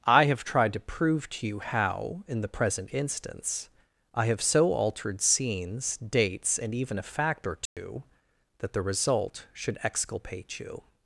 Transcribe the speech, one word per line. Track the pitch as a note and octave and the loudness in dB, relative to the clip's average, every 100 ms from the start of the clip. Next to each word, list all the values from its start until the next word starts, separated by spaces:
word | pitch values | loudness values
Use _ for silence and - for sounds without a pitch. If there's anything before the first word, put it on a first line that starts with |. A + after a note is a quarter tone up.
I | - B2+ | 8 8
have | D3 C3 | 8 2
tried | - C3+ A2 | 2 4 4
to | G2+ | 2
prove | - - D#3+ D#3+ - | -8 0 2 2 -2
to | - A2 | -6 -4
you | G#2 | -4
how, | - A#2+ G2 F#2+ G#2+ F3 G3+ | -2 0 0 0 -6 -8 -6
in | A#2+ | -4
the | G#2 | -4
present | - A2 - G2 | 0 0 0 -4
instance, | C3+ C#3+ - - - - - - _ _ _ _ | -4 -4 -4 -8 -8 -6 -6 -8 _ _ _ _
I | A#2 | 0
have | A2+ A2 | 2 2
so | - D3+ E3+ | 4 6 6
altered | A#2 A2 - - G2 | 4 0 -2 -6 0
scenes, | - - B2+ F#2+ F2+ A#2 - - | 2 4 2 -2 -4 -4 -6 -6
dates, | A2 B2 G2+ F#2 - - | 0 2 2 0 -2 0
and | A2+ | -2
even | A#2+ C3 G2+ | -4 -2 -4
a | |
fact | - - D#3 D3+ | -4 -2 -2 -2
or | F#2+ | -6
two, | D#2+ - - F2+ A#2 - _ _ _ _ _ | -6 -10 -10 -10 -10 -12 _ _ _ _ _
that | A2+ | -4
the | G#2+ | -2
result | F#2+ G2 - A#2 F#2+ - - | 0 0 2 2 0 -8 -16
should | - - - | -6 -6 -2
exculpate | A2 - - F#2+ - F#2+ - - | -2 -2 -4 -6 -8 -12 -10 -12
you. | - - _ _ | -10 -12 _ _